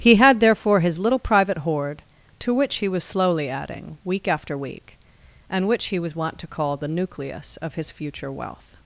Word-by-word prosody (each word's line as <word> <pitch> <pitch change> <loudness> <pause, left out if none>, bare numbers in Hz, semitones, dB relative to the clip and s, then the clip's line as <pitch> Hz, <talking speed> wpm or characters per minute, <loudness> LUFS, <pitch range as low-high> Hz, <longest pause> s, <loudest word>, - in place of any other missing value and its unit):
He 235 -1 +10
had 260 +2 +8
therefore 215 -2 +5
his 175 -2 +1
little 230 +8 +2
private 195 -6 +3
hoard, 150 -2 -3 0.4
to 245 0 -1
which 275 0 +1
he 205 - -1
was 185 -3 -1
slowly 175 -7 +1
adding, 135 +3 -9
week 190 +1 -4
after 150 -1 -1
week, 140 -1 -11 0.5
and 190 0 -1
which 235 +1 +1
he 190 -4 -2
was 170 -2 -6
wont 160 0 -5
to 170 - -11
call 145 -3 -3
the 145 +1 -7
nucleus 155 -4 -6
of 165 0 -9
his 160 -2 -3
future 145 -2 -9
wealth. 135 - -12
175 Hz, 195 wpm, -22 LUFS, 150-205 Hz, 0.5 s, He